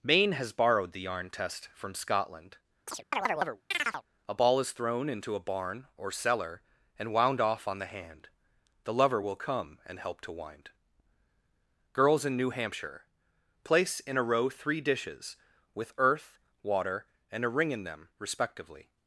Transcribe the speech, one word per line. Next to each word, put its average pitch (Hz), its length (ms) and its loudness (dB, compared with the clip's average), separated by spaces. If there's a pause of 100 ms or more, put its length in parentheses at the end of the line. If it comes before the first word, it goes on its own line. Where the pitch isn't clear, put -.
Maine 185 280 6
has 127 200 -2
borrowed 107 420 4
the 92 80 -8
yarn 92 280 -6
test - 460 -8
from 98 180 -10
Scotland. 92 640 -2 (1700)
A 110 60 -4
ball 123 240 6
is 131 140 -2
thrown 120 360 -2
into 107 260 -4
a 101 40 -2
barn 95 480 -4 (100)
or 98 140 -6
cellar, 98 500 0 (380)
and 110 140 -6
wound 123 280 4
off 110 260 0
on 98 120 -4
the 95 80 -6
hand. 82 420 -14 (560)
The 110 80 -4
lover 127 280 4
will 101 180 -4
come 92 480 -6
and 90 160 -12
help 87 200 -8
to 87 120 -12
wind. 76 380 -14 (1200)
Girls 143 320 6
in 135 100 0
New 127 140 0
Hampshire 107 560 -6 (580)
place 175 380 2
in 135 160 -2
a 127 60 4
row 117 260 4
three 151 320 -4
dishes 131 560 -4 (360)
with 110 240 -8
earth, 135 420 2 (220)
water, 95 440 0 (260)
and 117 140 -2
a 120 40 2
ring 147 220 0
in 110 140 -6
them, 80 240 -12 (100)
respectively. 82 720 -8 (180)